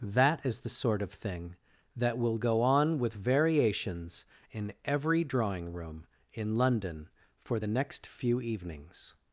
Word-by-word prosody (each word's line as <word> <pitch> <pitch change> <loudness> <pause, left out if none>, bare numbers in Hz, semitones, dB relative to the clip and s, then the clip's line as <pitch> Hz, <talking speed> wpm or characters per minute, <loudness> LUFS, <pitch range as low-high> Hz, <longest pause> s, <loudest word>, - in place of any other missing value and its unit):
That 130 +8 +4
is 125 -6 -1
the 120 - -5
sort 110 -3 +1
of 100 - -7
thing 90 -4 -7 0.4
that 120 -1 +1
will 115 -2 +1
go 115 0 +3
on 145 +5 +5
with 120 -4 0
variations 110 - +1 0.2
in 105 -2 -6
every 155 +4 +2
drawing 100 - -1
room 80 -2 -10 0.3
in 110 0 -2
London 105 -11 +1 0.3
for 115 - -2
the 110 -1 -3
next 130 +7 -2
few 125 -1 0
evenings. 90 - -7
115 Hz, 150 wpm, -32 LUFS, 95-130 Hz, 0.4 s, on